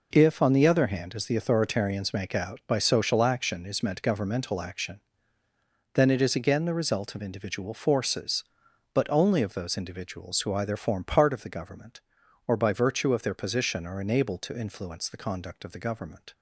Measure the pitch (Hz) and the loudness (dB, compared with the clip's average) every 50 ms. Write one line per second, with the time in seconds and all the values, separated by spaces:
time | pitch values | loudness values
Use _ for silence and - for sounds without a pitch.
0 | _ _ - 151 151 160 - - 156 131 135 135 143 160 170 170 139 104 104 90 | _ _ 6 6 6 6 6 4 2 4 6 6 6 6 6 4 2 0 0 -6
1 | 87 90 - 110 - - 120 110 - - 120 110 110 - - 117 101 101 98 98 | -6 -8 -6 -8 -2 -2 -2 -2 2 2 2 2 2 2 0 0 0 0 -2 -2
2 | 98 - - 104 95 - - 101 87 95 92 - _ - 120 104 - - 135 113 | -2 -2 -4 -4 -4 -2 -2 -4 -4 -4 -10 -14 _ -2 0 0 2 4 4 2
3 | 104 - 123 110 117 123 127 120 - - 92 87 87 98 101 - - 104 92 - | 2 2 2 4 4 2 2 0 -4 -6 -6 -6 -8 -4 -4 -2 -2 -4 -4 -2
4 | - 120 107 95 104 95 110 127 127 - 104 90 87 90 - - - - 104 104 | -2 -2 -2 0 -2 -2 -2 -4 -2 -4 -4 -4 -4 -8 -8 -8 -8 -8 -10 -16
5 | _ _ _ _ _ _ _ _ _ _ _ _ _ _ _ _ _ _ _ - | _ _ _ _ _ _ _ _ _ _ _ _ _ _ _ _ _ _ _ 4
6 | 135 131 135 127 135 123 - 135 117 143 139 147 165 170 165 170 160 - 113 95 | 6 6 6 4 2 2 2 0 2 2 2 2 0 -2 -2 -2 0 0 0 -2
7 | 101 - - 104 101 98 95 98 101 98 - - 92 101 113 - - 156 147 135 | -2 -8 -8 -8 -8 -8 -8 -8 -10 -8 -8 0 0 0 0 2 2 2 2 4
8 | 120 - - 92 - - - - - _ _ _ _ _ _ _ _ _ _ 135 | 2 0 -2 -2 -2 -4 -4 -4 -4 _ _ _ _ _ _ _ _ _ _ 0
9 | 120 - 147 151 175 208 196 156 110 95 - - 87 90 - - 90 92 87 92 | 2 4 4 4 4 4 4 2 0 0 -2 -6 -4 -4 -4 -4 -4 -8 -8 -10
10 | 90 - - 87 90 92 92 - - 107 98 101 104 98 101 - - - 104 92 | -10 -10 -12 -14 -10 -2 -2 -2 0 0 0 0 0 -2 -4 -2 -2 -2 -2 -2
11 | 90 - - 156 151 147 139 - - 92 - 92 82 - 90 - - - _ - | -4 2 4 4 4 4 2 -4 -8 -10 -10 -10 -10 -10 -14 -16 -18 -20 _ -20
12 | _ _ _ _ _ _ _ _ _ - 120 107 113 107 101 - 120 135 - - | _ _ _ _ _ _ _ _ _ -2 2 2 4 2 4 4 2 2 2 0
13 | - 143 123 110 - 107 92 - - 95 98 127 123 - - 90 85 85 95 98 | 2 2 2 2 0 -4 -4 -4 -6 -2 -2 -2 -2 -2 -4 -6 -6 -6 -6 -6
14 | 98 101 117 135 131 113 92 90 - - - 120 113 101 - - 101 87 82 82 | -2 0 2 2 2 0 -2 -6 -8 -10 -8 -8 -8 -8 -8 -10 -10 -10 -8 -6
15 | - - - - - 113 95 92 90 90 - _ - 90 - 90 - 117 117 - | -8 -8 -8 -6 -6 -6 -6 -6 -8 -10 -12 _ -14 -14 -12 -6 -6 -6 -6 -6
16 | - - 71 - _ - - _ | -10 -14 -14 -18 _ -20 -20 _